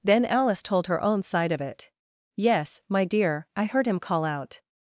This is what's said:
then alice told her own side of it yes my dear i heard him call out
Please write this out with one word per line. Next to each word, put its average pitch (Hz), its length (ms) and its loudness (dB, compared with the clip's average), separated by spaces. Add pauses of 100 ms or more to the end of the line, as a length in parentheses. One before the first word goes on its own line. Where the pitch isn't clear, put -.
then 214 220 4
alice 240 380 0
told 180 240 0
her 175 140 0
own 208 220 0
side 170 280 0
of 147 100 -2
it - 300 -10 (440)
yes 202 540 0
my 196 160 2
dear 170 500 0
i 208 100 0
heard 254 220 0
him 190 120 0
call 165 260 -2
out 143 360 -6 (240)